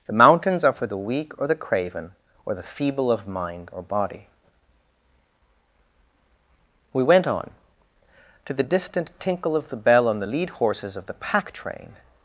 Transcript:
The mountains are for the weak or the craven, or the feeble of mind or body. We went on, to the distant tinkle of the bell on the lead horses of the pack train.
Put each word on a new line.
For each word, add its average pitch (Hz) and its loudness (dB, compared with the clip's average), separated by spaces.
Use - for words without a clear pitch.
The 113 -6
mountains 160 6
are 135 6
for - -4
the 101 -6
weak 123 -4
or 139 -2
the 156 2
craven, 90 -4
or 107 -4
the 87 -12
feeble 139 -2
of 101 -2
mind 87 -8
or 92 -12
body. 101 -4
We 131 2
went 175 6
on, 110 -4
to - -6
the 139 -2
distant 180 -2
tinkle 180 -2
of 147 -2
the 131 -8
bell 120 6
on 107 0
the 98 -4
lead 147 -4
horses 101 -2
of 92 -10
the - -10
pack - -4
train. - -14